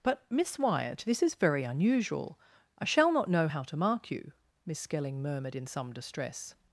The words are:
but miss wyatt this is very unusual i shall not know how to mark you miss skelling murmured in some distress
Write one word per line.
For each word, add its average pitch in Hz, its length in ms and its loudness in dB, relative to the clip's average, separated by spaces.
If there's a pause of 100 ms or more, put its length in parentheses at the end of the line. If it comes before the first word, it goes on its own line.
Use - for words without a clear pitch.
but 262 260 0
miss 302 280 0
wyatt 143 480 0
this 233 160 2
is 339 140 2
very 147 280 4
unusual 156 760 0 (400)
i 208 60 -4
shall 311 260 6
not 262 180 2
know 170 180 4
how 147 180 -2
to 147 140 -8
mark 208 340 0
you - 220 -8 (320)
miss 160 140 -8
skelling 139 420 -4
murmured 135 340 -4
in 131 120 -6
some 123 260 -8
distress - 600 -10 (180)